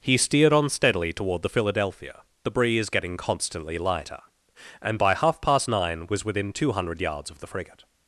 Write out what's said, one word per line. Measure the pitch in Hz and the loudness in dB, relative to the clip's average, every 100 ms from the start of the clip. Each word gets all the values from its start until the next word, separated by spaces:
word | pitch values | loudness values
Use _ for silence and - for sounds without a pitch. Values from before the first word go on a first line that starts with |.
He | - 127 | 2 2
steered | - 147 151 | 4 4 6
on | 151 147 | 6 2
steadily | - 131 95 85 | 2 2 2 -2
toward | - 95 87 | -4 -4 -2
the | 98 | 0
Philadelphia, | 123 104 101 101 - 69 - _ _ | 0 0 0 -2 -4 -16 -18 _ _
the | 120 | -4
breeze | 113 120 113 107 | 0 2 2 0
getting | 98 87 90 | -2 -4 -6
constantly | - 98 - 87 78 82 | -4 -4 -4 -6 -6 -2
lighter, | 90 85 - - _ _ _ _ - - | -2 -2 -6 -16 _ _ _ _ -20 -8
and | 107 110 | -6 2
by | 98 | 2
half | 92 160 156 | 4 2 2
past | - 139 - | 2 2 2
nine | 110 87 82 85 | 0 0 -4 -4
was | 101 | -4
within | 107 101 101 | -2 -4 -4
two | - 151 | -2 -2
hundred | 98 87 82 | -2 -4 -4
yards | 87 76 78 | -4 -6 -12
of | 80 | -16
the | - | -10
frigate. | 98 82 - _ _ | -10 -10 -18 _ _